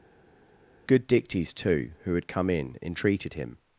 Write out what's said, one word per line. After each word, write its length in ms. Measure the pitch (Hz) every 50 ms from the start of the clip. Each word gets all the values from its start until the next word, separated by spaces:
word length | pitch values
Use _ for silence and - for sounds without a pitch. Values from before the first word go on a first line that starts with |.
| _ _ _ _ _ _ _ _ _ _ _ _ _ _ _ _ _
Good 220 | - - - - -
Dictys, 420 | 123 110 - - - 95 82 -
too, 420 | - - - 98 85 73 60 57 - - -
who 100 | 98 87
had 140 | 87 -
come 220 | - - 98 90 95
in, 260 | 90 80 69 65 - -
entreated 520 | - 85 85 - - 107 98 101 - - -
him. 240 | 78 67 60 60 _ _ _ _